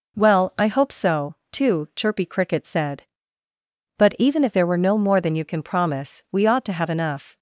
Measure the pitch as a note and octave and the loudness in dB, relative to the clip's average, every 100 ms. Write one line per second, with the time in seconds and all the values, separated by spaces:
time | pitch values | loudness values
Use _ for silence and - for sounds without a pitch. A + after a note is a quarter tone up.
0 | _ - G#3+ G3 F#3 - G#3+ C4 C#4 - | _ 2 4 4 2 -2 -2 0 -2 0
1 | G3 D#3 C#3+ - _ - C4+ E3 D3+ - | 0 0 -4 -10 _ -2 0 0 -4 -4
2 | G#3+ G#3 F3+ - F3+ D#3 - - D3 C#3 | -4 -2 -4 -4 -2 -2 -2 -4 -4 -8
3 | _ _ _ _ _ _ _ _ _ - | _ _ _ _ _ _ _ _ _ 2
4 | G#3 - B3 D4+ C4 F#3 F3 F3 F#3+ G#3+ | 2 4 0 2 0 2 2 2 2 2
5 | G3+ G3 E3 D#3+ D3+ D#3+ - F3+ F3 C3+ | 2 2 0 -4 -4 -8 -4 -2 -2 -2
6 | C#3+ - _ G3 G#3+ B3+ A#3 E3+ E3 E3 | -8 -12 _ 0 2 0 -2 -4 -4 -2
7 | E3 C#3 - _ | -4 -6 -12 _